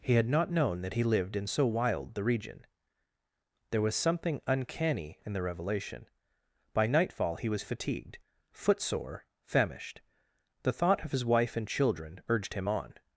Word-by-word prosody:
He 125 Hz, -, +2 dB
had 115 Hz, -1 st, +5 dB
not 160 Hz, +7 st, +2 dB
known 135 Hz, -, +2 dB
that 95 Hz, +3 st, -5 dB
he 120 Hz, -, +3 dB
lived 105 Hz, -4 st, +1 dB
in 100 Hz, 0 st, -2 dB
so 135 Hz, +7 st, +2 dB
wild 115 Hz, 0 st, 0 dB
the 100 Hz, -, -2 dB
region. 120 Hz, -2 st, -2 dB, 1.0 s
There 110 Hz, -2 st, +1 dB
was 110 Hz, 0 st, +1 dB
something 165 Hz, -2 st, +1 dB
uncanny 130 Hz, -, -1 dB
in 105 Hz, -, -5 dB
the 95 Hz, -, -2 dB
revelation. 90 Hz, +3 st, -4 dB, 0.6 s
By 110 Hz, 0 st, +3 dB
nightfall 145 Hz, -, +2 dB
he 115 Hz, -, -3 dB
was 105 Hz, -2 st, -2 dB
fatigued, -, -, -5 dB, 0.3 s
footsore, -, -, 0 dB, 0.2 s
famished. -, -, 0 dB, 0.6 s
The -, -, +3 dB
thought 185 Hz, +2 st, +3 dB
of 155 Hz, -, -8 dB
his 130 Hz, -3 st, 0 dB
wife 120 Hz, 0 st, +3 dB
and 110 Hz, -2 st, -2 dB
children 90 Hz, -, 0 dB
urged 110 Hz, -5 st, 0 dB
him 100 Hz, 0 st, -2 dB
on. 105 Hz, -, -2 dB
115 Hz, 165 wpm, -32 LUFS, 100-135 Hz, 1.0 s, had